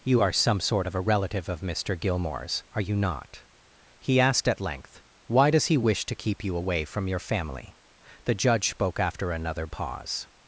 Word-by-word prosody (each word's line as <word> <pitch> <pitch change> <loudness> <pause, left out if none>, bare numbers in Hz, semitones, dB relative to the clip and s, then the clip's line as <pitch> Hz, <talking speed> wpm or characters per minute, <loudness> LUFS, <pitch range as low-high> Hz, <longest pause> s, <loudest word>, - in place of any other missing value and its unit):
"You 130 -2 +4
are 100 -5 +3
some 105 -4 +4
sort 95 0 +1
of 95 - -5
a 90 - 0
relative 100 -3 0
of 90 -4 -5
Mister 95 +2 -3
Gilmore's, 90 -2 -2
are - - -1
you 105 +1 -2
not?" 95 -12 -3 0.6
he 130 -1 +3
asked 130 0 +5
at - - +2
length." 85 -9 -8 0.2
""Why 135 +5 +6
does 160 - +5
he 160 - +4
wish 110 -4 +1
to 125 - -3
keep 105 -1 -4
you 90 -3 -2
away 85 -2 -1
from 95 +4 -5
your 95 -1 -2
family?" 80 - -5 0.5
the - - +2
judge 115 +1 +3
spoke 95 -1 -2
after 90 -1 -1
another 80 -1 -4
pause. - - -6
95 Hz, 195 wpm, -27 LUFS, 85-110 Hz, 0.6 s, Why